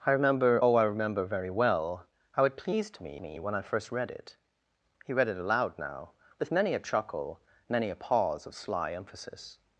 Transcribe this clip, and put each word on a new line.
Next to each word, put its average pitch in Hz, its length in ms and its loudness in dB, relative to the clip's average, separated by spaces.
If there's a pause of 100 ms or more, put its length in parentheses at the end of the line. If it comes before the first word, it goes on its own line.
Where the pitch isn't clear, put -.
I 139 80 4
remember, 135 500 4
oh 120 160 6
I 110 80 6
remember 104 400 0
very 92 260 -4
well, 90 540 0 (260)
how 135 140 2
it 135 120 0
pleased 208 440 -4
me 73 200 -10
me 80 180 -10
when 101 160 -4
I 98 80 -2
first - 300 -4
read 120 180 -4
it." - 280 -14 (680)
He 143 60 -8
read 123 160 4
it 95 100 -4
aloud 101 400 0
now, 71 340 -8 (280)
with - 120 -2
many 180 220 2
a 107 60 -2
chuckle, 78 640 -4 (260)
many 113 220 0
a 85 60 -6
pause 92 500 0
of - 80 -14
sly 85 400 -4
emphasis. - 640 -14 (220)